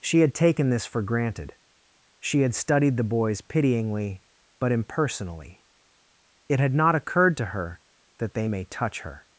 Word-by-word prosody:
She 165 - +3
had 155 -5 +5
taken 160 -3 +3
this 120 -5 0
for 115 - -4
granted. 115 0 -3 0.7
She 145 - +1
had 130 -3 +2
studied 145 +1 +2
the 120 - +1
boys 110 -2 0
pityingly, 110 -9 -1 0.4
but 125 -1 0
impersonally. 110 - -4 0.9
It 140 -2 +2
had 140 -1 +2
not 160 +3 +5
occurred 175 +2 +3
to 120 - -2
her 90 -4 -7 0.4
that 115 -4 -5
they 110 -1 -2
may 100 -4 -3
touch 95 - -5
her. - - -15
120 Hz, 160 wpm, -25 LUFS, 105-145 Hz, 0.9 s, had